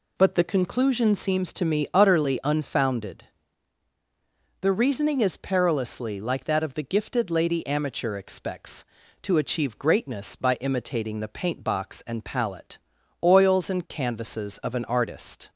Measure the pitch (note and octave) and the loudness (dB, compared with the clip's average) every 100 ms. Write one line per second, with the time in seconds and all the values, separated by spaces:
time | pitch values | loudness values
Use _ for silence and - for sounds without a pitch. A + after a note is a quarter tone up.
0 | _ _ F#3+ - E3+ F#3+ F3+ - C4+ A#3+ | _ _ 2 2 2 0 0 2 2 4
1 | A3 G3+ - F#3 F3+ - E3 D3+ D3 F3+ | 2 2 0 -2 -2 -2 0 0 2 4
2 | G3+ F3 C#3+ C3+ C#3+ D#3 D3 D3+ C3+ B2 | 6 6 2 0 0 -2 0 0 2 0
3 | G2+ - - _ _ _ _ _ _ _ | -6 -12 -20 _ _ _ _ _ _ _
4 | _ _ _ _ _ _ G3 F#3+ C4 C4 | _ _ _ _ _ _ 0 2 2 2
5 | D4+ C#4 G3+ - - F#3 F3+ D3+ B2 - | 0 2 0 -2 -2 2 2 2 -2 -6
6 | A#2 G2+ A2 C3 - D#3 D3+ C#3+ C#3 G3+ | -6 -4 -2 -4 0 -2 -2 -6 -2 -2
7 | - A#3+ F#3 E3 E3+ E3+ C#3 D3 C#3+ - | 0 -2 0 0 2 0 -2 -2 -2 -4
8 | A#2 G2+ - - - F2+ - - - _ | -4 -6 -10 -8 -8 -8 -14 -20 -20 _
9 | _ _ - E3 C#3+ - C#3 - C#3+ G#3 | _ _ 0 0 2 -2 -2 0 2 2
10 | D3+ G#2+ - - B2+ B2+ C3+ C3 - A#2+ | 0 -8 -8 -2 -2 0 0 -2 -2 -4
11 | A2 G#2+ G#2+ - F3+ C#3 G#2 G2 F#2+ - | -4 -4 -6 -4 -6 -4 -2 -2 -4 -12
12 | - A#2 - C3 A2 F2+ - - _ _ | -8 -8 -4 -4 -4 -6 -16 -20 _ _
13 | _ _ F3 F#3+ F#3+ F#3 E3+ F#3 - - | _ _ 4 6 6 2 0 -4 -4 -4
14 | B2 A2+ A2+ A2 G#2 - A#2+ B2 A#2 B2 | -2 -2 -6 -6 -6 -6 -4 -4 -2 0
15 | G#2 D2 - - - | 0 -6 -16 -18 -18